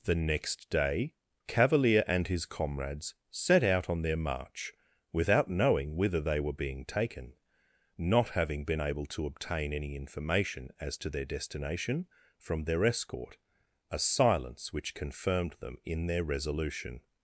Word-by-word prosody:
The 85 - +3
next 80 -2 -1
day 70 0 +1 0.3
Cavalier 120 -3 +6
and 90 0 +2
his 90 -4 -2
comrades 70 -1 -4 0.2
set 180 - +6
out 90 -2 +3
on 85 -1 -1
their 80 -1 0
march 75 -6 -5 0.4
without 85 0 +4
knowing 75 +3 +2
whither 90 -1 +2
they 75 -1 0
were 75 0 -2
being 65 -2 -6
taken, 60 0 -4 0.7
not 115 +8 +4
having 75 -4 -1
been 80 -1 -1
able 75 0 -2
to 75 +1 -5
obtain 75 +1 -4
any 75 -1 -5
information 75 +1 -2
as - - -4
to - - -6
their 70 - -4
destination 85 - -4 0.3
from 80 -2 -4
their 80 +6 +2
escort, 115 - -1 0.6
a - - -3
silence - - +4
which - - -5
confirmed 90 -2 -2
them - - -10
in 85 0 -4
their 85 0 0
resolution. 75 -4 -4
80 Hz, 145 wpm, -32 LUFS, 70-85 Hz, 0.7 s, Cavalier